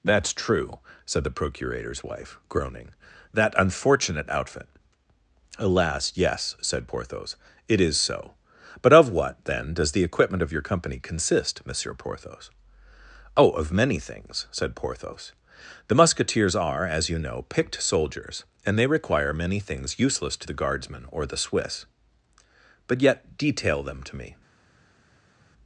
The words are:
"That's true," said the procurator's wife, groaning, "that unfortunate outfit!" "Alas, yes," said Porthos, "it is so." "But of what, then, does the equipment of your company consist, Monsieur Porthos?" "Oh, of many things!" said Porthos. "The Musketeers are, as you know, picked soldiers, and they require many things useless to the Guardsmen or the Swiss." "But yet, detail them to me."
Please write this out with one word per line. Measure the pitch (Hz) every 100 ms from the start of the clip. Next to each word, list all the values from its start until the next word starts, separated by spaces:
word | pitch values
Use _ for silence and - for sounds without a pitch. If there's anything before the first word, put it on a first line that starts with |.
"That's | 95 101 -
true," | - - 92 62 - - -
said | - 82
the | 69
procurator's | 64 73 - 64 60 57 62
wife, | - 55 - - _
groaning, | - 67 57 64 - - - -
"that | 110 110 -
unfortunate | 95 - 135 139 - 76 -
outfit!" | 71 64 - - _ _ _ _ _ _ _ _ -
"Alas, | 104 90 82 69 -
yes," | - 85 - - -
said | - 65
Porthos, | 60 62 64 50 50 - - _ -
"it | 107
is | 85 73
so." | - - - _ _ _ - -
"But | 127
of | 156 135
what, | 85 67 -
then, | - 64 64
does | 85 76
the | 104
equipment | 85 - 127 92
of | 78
your | 78
company | - 92 76 65
consist, | - 80 - 87 - -
Monsieur | - 65 -
Porthos?" | - - - - - - _ _ - - - - - -
"Oh, | - 127
of | - 76
many | 92 131 82
things!" | - 50 50 - -
said | - 69
Porthos. | 62 62 62 - - - _ _ - - - -
"The |
Musketeers | 120 165 - - 117 98
are, | 90 80 69
as | 90 80 82
you | 82
know, | 73 58
picked | - - 165 -
soldiers, | - 90 76 - - - - _
and | - 107
they | 127
require | 156 - 78 71
many | 78 87 101
things | 98 69 67 -
useless | 135 - 80 -
to |
the | -
Guardsmen | 71 69 71 - 69 64
or | 80
the | 71 -
Swiss." | - 95 - - - _ _ _ _ _ _ _ _ _ -
"But | 127
yet, | 135 123 - -
detail | 151 - 98 71
them | 67 67
to | 67
me." | 69 57 - _ _ _ _ _ _ _ _ _ _ _ _